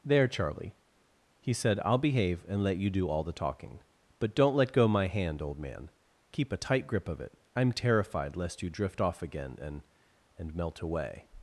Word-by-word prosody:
"There, 145 -3 +6
Charlie," 125 - -4 0.7
he 125 - 0
said, 115 -3 +2
"I'll 120 +5 +5
behave, 115 - +2
and 100 +2 -1
let 95 -2 +1
you 100 +2 +1
do 95 -2 0
all 75 +1 0
the 85 - -7
talking; - - -6 0.4
but 110 -1 -2
don't 140 -1 +6
let 135 -3 +4
go 120 -4 +8
my 100 -3 +3
hand, 90 -6 -2
old 75 -1 -6
man. 70 -4 -11 0.4
Keep - - -2
a - - -1
tight - - +1
grip - - -2
of - - -6
it. - - -13 0.2
I'm 125 0 +4
terrified 105 - +1
lest 90 -1 -5
you 90 - -4
drift 95 +2 -3
off - - 0
again, 65 -2 -8
and 75 0 -10 0.5
and 80 -1 -10
melt 85 -1 -5
away." 85 -1 -5
95 Hz, 200 wpm, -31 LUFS, 80-115 Hz, 0.7 s, go